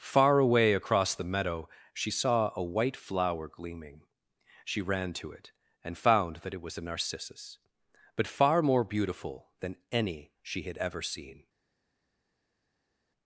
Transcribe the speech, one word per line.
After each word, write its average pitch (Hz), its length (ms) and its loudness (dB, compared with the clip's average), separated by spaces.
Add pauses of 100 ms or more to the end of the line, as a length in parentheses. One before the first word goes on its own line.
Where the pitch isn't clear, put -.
Far 139 380 6
away 117 340 6
across 98 400 2
the 90 180 -6
meadow 90 380 -2 (240)
she - 160 -6
saw 117 460 0
a 92 80 -4
white 107 340 -2
flower 90 500 -2
gleaming. 80 600 -12 (580)
She - 160 -4
ran 92 320 -2
to 78 180 -10
it - 200 -18 (320)
and 85 120 -8
found 92 420 2
that 90 180 -8
it 90 60 -10
was 82 140 -10
a 87 60 -6
narcissus, - 800 -8 (560)
but 110 120 0
far 156 360 4
more 131 200 4
beautiful 92 680 -6 (100)
than 92 180 -8 (140)
any 92 400 -4 (100)
she - 220 -8
had 87 160 -10
ever 87 240 -4
seen. 69 420 -12 (1800)